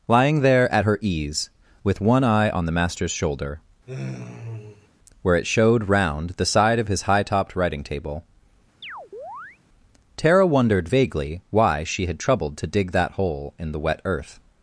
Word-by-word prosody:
Lying 130 +7 +4
there 130 -2 +5
at 105 -1 +3
her 105 -1 0
ease, 80 -7 -3 0.3
with 95 -1 -1
one 120 +6 +4
eye 105 -3 +3
on 90 -2 -3
the - - -3
Master's 85 +1 -2
shoulder, 70 +2 -5 1.6
where 90 -1 +3
it - - -2
showed 115 -2 +3
round 85 -5 0
the 90 0 -4
side 110 +5 +4
of 110 - -5
his 95 -3 -2
high 100 +1 +2
topped 100 -1 -2
writing 85 -6 -3
table, 75 +2 -9 1.9
Tara 185 +4 +5
wondered 115 - +2
vaguely 85 - -1
why 100 -8 +2
she 90 +3 -3
had 85 -3 -7
troubled 75 0 -1
to 90 - -7
dig 90 +2 -2
that 90 -2 0
hole 75 -7 -5
in 80 -2 -8
the 75 - -7
wet - - -2
earth. - - -6
95 Hz, 160 wpm, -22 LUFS, 80-110 Hz, 1.9 s, there